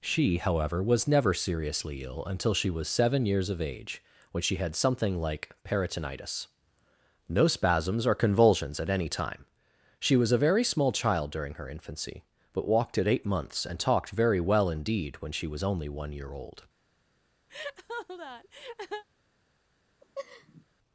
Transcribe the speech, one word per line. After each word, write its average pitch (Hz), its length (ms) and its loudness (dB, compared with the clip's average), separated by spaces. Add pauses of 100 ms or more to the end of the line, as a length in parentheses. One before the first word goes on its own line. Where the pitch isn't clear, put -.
She, 98 380 2
however, 85 420 0
was 120 260 2
never 139 260 4
seriously 76 680 -4
ill 65 220 -6
until 98 300 0
she - 160 0
was 82 180 -4
seven 123 380 2
years 98 220 2
of 87 120 -2
age, 62 420 -6 (280)
when 90 100 -2
she - 140 0
had 85 200 -2
something 110 440 0
like 78 440 -4
peritonitis. 82 840 -4 (840)
No 101 180 4
spasms 95 600 2
or 110 80 4
convulsions 101 640 4
at 82 100 -2
any 92 200 0
time. - 360 -6 (540)
She - 160 2
was 120 160 4
a 123 60 6
very 175 260 2
small 143 280 0
child 87 380 0
during 73 260 -6
her 67 140 -10
infancy, - 540 -10 (300)
but - 140 -2
walked 113 300 2
at 104 100 2
eight 113 180 2
months 92 400 -2
and 87 140 -8
talked 113 300 2
very 107 300 2
well 95 300 4
indeed 78 480 -4
when 78 140 -8
she - 160 -6
was 76 160 -6
only 90 260 -2
one 73 220 -8
year 69 220 -10
old. 65 300 -12 (4000)